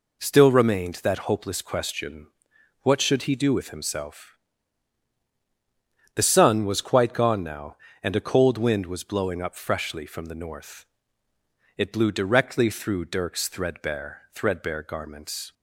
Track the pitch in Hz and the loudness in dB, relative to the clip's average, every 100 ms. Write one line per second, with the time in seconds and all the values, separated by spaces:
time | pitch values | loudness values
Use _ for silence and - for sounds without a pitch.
0 | _ _ - 143 139 127 113 98 87 85 | _ _ 4 8 8 8 4 2 -4 -4
1 | 104 95 - 104 98 90 - 87 - - | -2 -2 -2 -2 -2 -8 -6 -6 -4 -8
2 | 76 76 76 _ _ _ _ _ 127 139 | -10 -12 -20 _ _ _ _ _ 0 2
3 | - 135 - 131 143 110 - 78 - 80 | 2 0 0 0 2 0 -2 -8 -6 -6
4 | 73 - - _ _ _ _ _ _ _ | -8 -14 -20 _ _ _ _ _ _ _
5 | _ _ _ _ _ _ _ _ _ _ | _ _ _ _ _ _ _ _ _ _
6 | _ - - 190 156 110 101 98 - 131 | _ -2 2 6 6 6 0 -4 2 2
7 | 120 - 117 107 82 73 73 - - - | 2 2 0 0 -4 -10 -14 -16 -20 -8
8 | 101 101 - 135 131 110 120 104 87 90 | -4 -4 2 4 4 4 0 0 -2 -10
9 | - 101 92 87 90 - - 98 - 82 | -4 -4 -2 -4 -6 -8 -4 -4 -4 -10
10 | 76 - 82 80 85 76 - - _ _ | -12 -12 -12 -10 -10 -12 -16 -20 _ _
11 | _ _ _ _ _ _ _ - 101 107 | _ _ _ _ _ _ _ -6 -4 2
12 | 110 98 95 123 131 - 117 - - 95 | 0 2 2 2 2 0 0 0 -4 -4
13 | 82 95 87 - - - 87 76 78 71 | -2 -4 -4 -6 -8 -4 -6 -4 -8 -8
14 | 73 - _ - 110 85 85 78 78 82 | -10 -16 _ -4 -2 -2 -6 -8 -8 -10
15 | 76 73 76 - - _ | -10 -14 -12 -12 -12 _